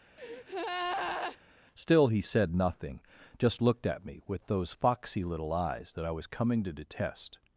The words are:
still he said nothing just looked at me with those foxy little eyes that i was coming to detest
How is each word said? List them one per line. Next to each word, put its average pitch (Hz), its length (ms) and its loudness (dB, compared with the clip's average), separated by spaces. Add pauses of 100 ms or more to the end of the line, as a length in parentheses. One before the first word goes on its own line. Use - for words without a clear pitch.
(1700)
still 156 340 6
he 110 120 4
said 95 320 2
nothing 90 480 0 (380)
just 117 240 2
looked 117 240 4
at 92 180 -2
me 85 220 -12
with 98 220 -6
those 92 240 0
foxy - 540 0
little 80 280 -4
eyes 78 400 -2
that 82 140 -6
i 82 60 -2
was 80 140 -6
coming 117 380 0
to 92 80 -4
detest - 680 -8 (160)